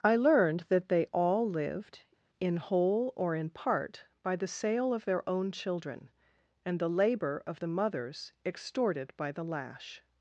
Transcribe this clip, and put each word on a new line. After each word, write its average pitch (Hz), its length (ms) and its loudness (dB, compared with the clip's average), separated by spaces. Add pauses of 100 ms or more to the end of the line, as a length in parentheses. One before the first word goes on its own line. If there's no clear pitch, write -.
I 220 120 6
learned 233 540 4
that 185 200 2
they 170 220 4
all 180 360 2
lived, 160 580 -6 (360)
in 175 160 0
whole 196 580 2
or 170 220 0
in 160 140 -2
part, - 520 -2 (180)
by 185 140 -2
the 180 140 -4
sale 240 440 0
of 226 120 -4
their 185 240 0
own 185 240 0
children, 165 580 -6 (540)
and 180 160 -2
the 170 100 2
labor 185 560 2
of 165 140 -8
the 170 100 -4
mothers 165 640 -4 (100)
extorted 180 720 -4
by 147 140 -4
the 165 140 -8
lash. 135 580 -10 (180)